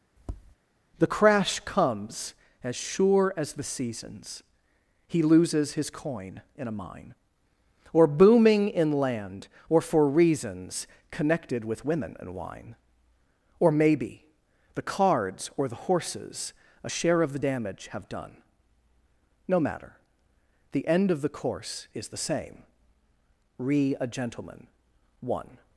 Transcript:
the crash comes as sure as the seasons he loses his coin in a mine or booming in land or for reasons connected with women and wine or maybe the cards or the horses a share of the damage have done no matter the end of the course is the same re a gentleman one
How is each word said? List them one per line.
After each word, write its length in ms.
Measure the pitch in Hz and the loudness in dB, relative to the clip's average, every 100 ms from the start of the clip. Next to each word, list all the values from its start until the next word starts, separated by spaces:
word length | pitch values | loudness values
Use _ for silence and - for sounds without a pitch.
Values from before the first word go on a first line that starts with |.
| _ _ - - - _ _ _ _ _ | _ _ -14 -14 -16 _ _ _ _ _
the 80 | 160 | -2
crash 520 | - 214 208 180 - | 4 4 4 0 -4
comes 720 | - - 151 104 107 - - - _ _ | -4 0 0 0 -8 -12 -12 -14 _ _
as 120 | 127 | -8
sure 580 | 120 - - 190 196 190 | -8 -8 0 2 4 2
as 200 | 180 147 | -2 -6
the 100 | - | -8
seasons 800 | - - 120 110 - 101 - - _ _ _ _ _ _ _ | -10 -6 -6 -8 -14 -16 -16 -18 _ _ _ _ _ _ _
he 160 | 170 | 0
loses 500 | 156 160 170 156 143 | 6 6 6 0 -2
his 180 | - 143 | -4 -6
coin 500 | - 160 117 95 104 _ - | -8 -10 -10 -10 -16 _ -12
in 120 | 120 | -8
a 80 | 107 | -8
mine 380 | 95 - - - _ _ _ _ _ _ - | -10 -14 -18 -20 _ _ _ _ _ _ 0
or 140 | 160 160 | 4 4
booming 600 | 147 196 240 220 214 202 | 8 8 10 6 4 0
in 240 | 180 156 | 0 0
land 560 | 143 135 113 98 98 - - - | 2 0 -2 -8 -14 -16 -20 0
or 120 | 160 | 0
for 260 | - 160 143 | 4 2 4
reasons 800 | 147 170 147 113 92 92 - - - _ | 4 4 2 -4 -10 -10 -12 -14 -20 _
connected 560 | - 147 165 - 123 | -2 0 0 -2 -6
with 200 | 110 110 | -4 -6
women 300 | 139 165 90 - | -4 -4 -4 -12
and 160 | 92 | -14
wine 400 | 90 85 - 113 120 _ _ _ _ _ _ _ _ | -12 -12 -14 -18 -20 _ _ _ _ _ _ _ _
or 120 | 175 | 4
maybe 540 | 151 156 147 120 - _ _ _ _ _ | 6 4 4 -2 -10 _ _ _ _ _
the 60 | - | -10
cards 680 | - - 190 143 95 95 - - | -8 0 2 4 0 -6 -10 -4
or 100 | 135 | -4
the 220 | 113 - | -4 0
horses 640 | 175 - 104 98 - - _ _ _ | 0 0 -10 -12 -12 -12 _ _ _
a 80 | 117 | -8
share 340 | - 170 170 | -2 2 2
of 100 | 156 | 2
the 140 | 139 | -2
damage 440 | 139 131 104 95 - | -4 -2 -6 -10 -12
have 200 | 107 - | -14 -10
done 300 | 101 - - _ _ _ _ _ _ _ _ _ _ - | -12 -14 -20 _ _ _ _ _ _ _ _ _ _ -2
no 140 | 180 | 0
matter 380 | 131 85 - _ _ _ _ _ _ _ _ | 0 -4 -14 _ _ _ _ _ _ _ _
the 140 | 139 147 | -6 0
end 220 | 170 196 | 2 2
of 120 | 156 | 0
the 80 | 143 | -2
course 580 | - 131 87 - - - | -4 -6 -6 -10 -14 -12
is 160 | 120 - | -14 -12
the 160 | 101 | -10
same 380 | - 139 82 - - _ _ _ _ _ _ _ _ - | -6 -6 -6 -18 -20 _ _ _ _ _ _ _ _ -8
re 360 | 127 143 139 135 | 0 2 2 0
a 60 | 127 | -4
gentleman 640 | 135 120 - - - - _ _ _ _ _ | -4 -8 -8 -14 -16 -20 _ _ _ _ _
one 380 | 127 95 - 131 _ | -6 -6 -6 -20 _